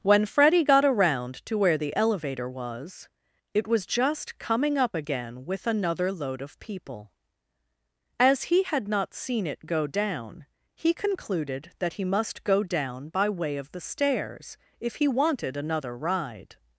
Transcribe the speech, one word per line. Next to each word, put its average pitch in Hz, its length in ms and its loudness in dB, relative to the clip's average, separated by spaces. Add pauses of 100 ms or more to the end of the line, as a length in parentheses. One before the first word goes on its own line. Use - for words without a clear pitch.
When 208 240 6
Freddie 320 380 6
got 277 200 6
around 156 600 2
to 220 120 -2
where 180 200 4
the 147 180 -2
elevator 147 540 0
was, 127 580 -8 (460)
it 196 140 2
was 220 180 2
just - 540 -2
coming 285 380 2
up 254 200 2
again 127 500 -4
with 185 220 -4
another 185 440 0
load 135 300 -4
of - 180 -12
people. 117 520 -10 (1040)
As 262 260 4
he 370 200 4
had 247 240 -2
not 202 260 -2
seen 226 320 -4
it 147 200 -6
go 156 220 0
down 143 580 -4 (340)
he 330 140 2
concluded 156 880 -2
that 175 140 -2
he 190 120 -4
must 202 400 -2
go 202 180 4
down 143 460 -4
by 196 180 0
way 165 300 -2
of 139 140 -8
the 180 100 -10
stairs 185 760 -4 (240)
if 233 160 -4
he 294 140 2
wanted 240 480 0
another 143 400 -2
ride. 139 580 -4 (220)